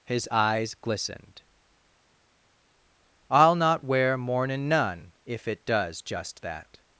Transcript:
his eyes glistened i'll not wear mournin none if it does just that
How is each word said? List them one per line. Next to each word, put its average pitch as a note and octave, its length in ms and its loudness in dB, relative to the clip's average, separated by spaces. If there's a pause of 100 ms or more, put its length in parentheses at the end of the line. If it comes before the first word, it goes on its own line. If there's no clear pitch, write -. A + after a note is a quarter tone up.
his A#2+ 240 -4
eyes A2 460 0
glistened - 640 -8 (1900)
i'll D#3 260 8
not E3 280 2
wear C3 320 2
mournin C3 540 -2
none G2 420 -2 (140)
if A#2 200 -10
it A2 220 -6
does G2 360 -2
just - 420 -10
that D#2+ 380 -12 (200)